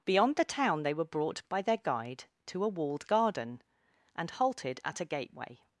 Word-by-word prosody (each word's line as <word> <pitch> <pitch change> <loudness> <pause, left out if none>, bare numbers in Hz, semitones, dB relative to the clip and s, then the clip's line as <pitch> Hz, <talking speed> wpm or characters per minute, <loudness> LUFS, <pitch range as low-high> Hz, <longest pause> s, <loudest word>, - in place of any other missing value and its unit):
Beyond 200 +9 +6
the 335 - +4
town 245 - +2
they 145 0 +2
were 165 +2 -1
brought 155 -1 -2
by 190 +2 0
their 225 +3 +3
guide 130 - -3 0.2
to 185 +2 -3
a - - +3
walled 150 -8 -3
garden, 205 - +2 0.5
and 165 0 -4
halted 235 - 0
at - - -4
a - - -3
gateway. - - -7
170 Hz, 185 wpm, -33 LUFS, 145-225 Hz, 0.5 s, Beyond